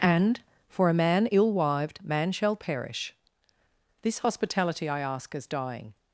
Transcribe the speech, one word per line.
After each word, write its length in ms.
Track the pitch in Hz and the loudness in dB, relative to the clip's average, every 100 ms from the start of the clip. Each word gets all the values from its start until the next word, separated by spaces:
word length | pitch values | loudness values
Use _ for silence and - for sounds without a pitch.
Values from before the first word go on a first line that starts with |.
And, 400 | 180 170 202 247 _ _ _ | 4 4 2 0 _ _ _
for 220 | - 180 | 2 4
a 40 | |
man 340 | 170 165 180 233 | 4 4 4 4
ill 260 | 196 220 | 4 4
wived, 520 | 196 151 143 151 - | 2 0 0 -4 -8
man 280 | 185 151 170 | -4 -2 -2
shall 240 | 185 208 208 | 0 -2 -2
perish! 580 | - 135 - 120 - _ _ _ _ _ _ _ _ _ | -4 -6 -6 -8 -10 _ _ _ _ _ _ _ _ _
This 180 | 226 - | -4 0
hospitality 680 | 240 - 208 - 175 160 156 | -2 -2 -4 0 -2 -2 -4
I 120 | 143 | -4
ask 360 | 139 135 - 147 | -4 -6 -8 -12
as 100 | - | -6
dying. 480 | 147 131 120 110 - _ | -6 -6 -8 -12 -20 _